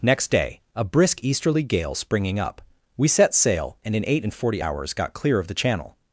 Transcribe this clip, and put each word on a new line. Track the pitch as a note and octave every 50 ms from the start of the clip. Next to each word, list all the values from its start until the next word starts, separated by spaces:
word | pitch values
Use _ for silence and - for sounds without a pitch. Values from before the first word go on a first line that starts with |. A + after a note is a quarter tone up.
| -
Next | A#2+ C3+ - - -
day, | - G2 D2 A#1+ - _ _ _ _
a | A2+ A2+
brisk | F#2+ - D3 F3+ F3 - - -
easterly | C3 C3+ - - E3 D3+ D#3+
gale | D3+ A#2+ A2 F2 D#2+ C#2+ C2+
springing | - - _ A2 G#2 G2 F#2+ F#2+ G#2
up, | F#2+ - - - - _ _ _ _ _ _
we | - C3+
set | D#3 - - G3 - -
sail, | - - B2+ F#2+ E2 C#2+ C2 - _ _
and | A2 G#2+
in | A2 -
eight | - C#3+ D#3 -
and | A2+ -
forty | - - A#2 G#2+ F#2
hours | E2 D#2+ D2 C#2+ C#2 C#2 -
got | - F2+ - _
clear | - - D3 C3 G2+
of | F2 F2
the | F#2
Channel. | - - C3 A2+ F2 B1+ A1+ - _ _ _